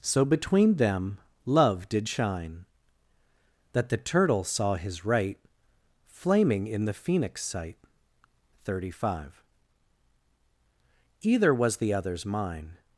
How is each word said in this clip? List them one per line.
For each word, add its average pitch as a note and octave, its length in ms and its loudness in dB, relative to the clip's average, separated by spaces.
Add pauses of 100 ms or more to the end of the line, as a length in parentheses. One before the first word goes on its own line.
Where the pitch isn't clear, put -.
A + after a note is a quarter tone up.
So - 240 2
between F#3+ 500 4
them G2 440 0 (260)
love A#2+ 420 2
did A2 220 -2
shine, F2 580 -6 (1080)
That B2 160 -2
the - 80 0
turtle D#3 480 0
saw G2+ 300 -2
his F2 300 -8
right G#2 340 0 (680)
Flaming D#3+ 600 2
in G#2+ 160 -2
the G#2+ 80 -2
phoenix' E3 520 -4
sight; E2+ 320 -8 (880)
thirty F#2+ 480 -4
five D2 320 -10 (1800)
Either G#3+ 320 4
was A#2+ 260 2
the G#2+ 140 0
other's F#2 320 -4
mine. E2+ 520 -6 (200)